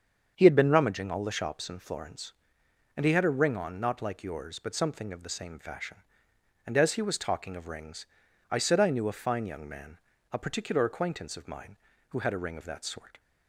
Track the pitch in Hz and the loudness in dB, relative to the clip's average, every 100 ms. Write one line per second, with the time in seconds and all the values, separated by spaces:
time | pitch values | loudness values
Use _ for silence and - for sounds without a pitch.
0 | _ _ _ - 185 139 139 156 131 98 | _ _ _ 10 10 10 8 6 4 0
1 | 98 90 104 - 85 - - 87 - 76 | -4 -4 -4 -4 -4 -6 -10 -12 -10 -10
2 | 78 - - _ _ _ _ _ _ - | -10 -14 -16 _ _ _ _ _ _ -2
3 | 147 170 175 135 151 107 82 90 120 120 | 2 4 2 4 2 2 -6 -2 -2 -2
4 | 107 95 95 80 76 - - - 165 - | -6 -6 -6 -6 -8 -10 -8 -2 -2 -2
5 | 107 87 87 - 90 80 - - - - | -10 -10 -10 -10 -10 -12 -12 -12 -12 -14
6 | _ _ _ _ _ _ - 120 156 - | _ _ _ _ _ _ 0 4 4 2
7 | 208 - - 87 - 90 85 80 78 78 | -4 -2 -2 -2 -4 -10 -10 -10 -12 -16
8 | - _ _ _ _ 123 - 175 202 127 | -18 _ _ _ _ -2 2 4 4 2
9 | 104 - - 120 107 73 73 71 73 82 | -2 -2 -2 -2 -4 -8 -12 -14 -16 -20
10 | _ _ _ 120 - - - 165 113 - | _ _ _ -8 -6 -8 -2 0 0 0
11 | 175 - 78 - - 69 - 104 _ _ | -4 -4 -10 -12 -12 -14 -14 -20 _ _
12 | _ - - 98 87 80 80 76 - - | _ -4 -2 -2 -6 -8 -10 -10 -10 -12
13 | - - _ _ | -18 -20 _ _